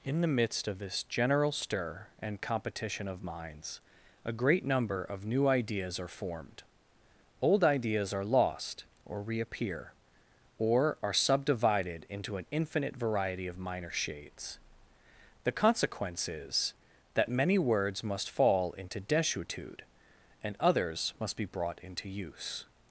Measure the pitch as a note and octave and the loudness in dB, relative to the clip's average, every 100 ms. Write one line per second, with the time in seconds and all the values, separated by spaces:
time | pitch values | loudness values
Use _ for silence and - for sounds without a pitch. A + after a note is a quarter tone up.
0 | C3+ D#3 E3+ C3 A2+ - - F#2+ G2 - | 0 2 2 4 2 0 -4 -4 -4 -4
1 | - - B2 C#3+ D3 D3 - G2+ E2+ F2+ | -2 0 4 4 2 0 -2 -2 -2 -6
2 | G#2 - G#2+ G#2 - A2+ A#2 - G#2+ - | -14 -8 -6 -4 -2 -2 -2 -4 -4 -4
3 | G2 F#2 F2+ E2 D#2+ D2+ - - _ - | -4 -4 -6 -8 -8 -10 -12 -14 _ -20
4 | - _ A#2 A2+ C3 F3+ - C3 A2 F#2+ | -20 _ -8 0 2 2 2 0 0 -2
5 | - G2 G#2 B2+ C#3 C3 G#2+ G#2 F#2 F2 | -4 -6 -2 2 4 2 0 -2 -2 -4
6 | F2 - F#2+ E2 C#2+ - - _ _ _ | -8 -6 -6 -6 -10 -18 -20 _ _ _
7 | _ - _ _ C3+ G3 E3+ C#3+ A2+ G#2+ | _ -20 _ _ 4 6 4 4 2 0
8 | G2 G2+ G2+ B2+ F#2 - - - - _ | 0 -2 4 4 4 0 -10 -10 -16 _
9 | - G#2 G#2 A2+ A2+ - G#2+ D#2+ - - | -10 -8 -4 -4 -4 -4 -4 -4 -10 -20
10 | _ _ _ _ _ - A2+ A#2+ D3+ - | _ _ _ _ _ -2 2 4 2 0
11 | G#2 - - C3+ C#3 B2 A2+ G#2 F2+ E2 | 0 2 4 4 4 4 4 4 0 -6
12 | - G2+ G2+ G2 F2 D3+ D#3 D#3+ C#3 A#2+ | -8 -8 -4 -4 -2 -2 0 -2 -2 -2
13 | A#2 G#2 F#2+ F#2 F2+ F2+ F#2 F2+ E2+ - | 0 2 0 -2 -6 -6 -6 -6 -6 -4
14 | - D2 D2 - - - - - - _ | -4 -6 -14 -12 -12 -12 -18 -20 -20 _
15 | - - - - - - G#3+ A#3 - - | -20 -20 -20 -4 -4 4 4 4 0 -2
16 | F#2 F2+ - D#2+ C#2 - - - _ _ | -4 -2 -4 -6 -4 -2 -2 -6 _ _
17 | _ - G#2+ B2 D3+ G3 C3+ G#2+ G2 G2 | _ 0 2 2 4 4 4 4 2 -2
18 | G#2+ G2 - - B2+ F#2+ F2+ - F#2+ G#2+ | -4 -4 -4 4 6 6 2 -4 -8 -8
19 | G2+ D3+ D#3+ - E2+ - D#2+ - - _ | 0 0 2 -2 -6 -8 -8 -14 -18 _
20 | - _ _ - G#2+ G2+ E3+ C#3 F2 D#2+ | -20 _ _ -8 -8 2 2 4 0 -2
21 | - - G#2+ - G2+ F#2+ F2 - F#2 F2 | -4 -4 -6 -4 -4 -2 -4 -4 -10 -10
22 | G2 G2 E2+ - - - - _ _ | -8 -8 -8 -8 -8 -8 -12 _ _